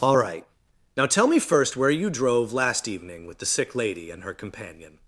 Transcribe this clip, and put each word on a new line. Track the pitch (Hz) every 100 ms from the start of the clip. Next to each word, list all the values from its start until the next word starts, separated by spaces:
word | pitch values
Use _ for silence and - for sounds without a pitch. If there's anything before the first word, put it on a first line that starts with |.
"All | 127
right. | 135 104 82 - _ _ _ _ -
Now | 135
tell | 190 254
me | 320
first | - 147 131 127
where | 135
you | 156 202
drove | 127 127 120 113
last | 123 127 117 117
evening | 95 90 85 85
with | 82
the |
sick | - - 131
lady | 123 113 87 82
and | 82
her | 90
companion?" | 90 104 - 95 82 78 78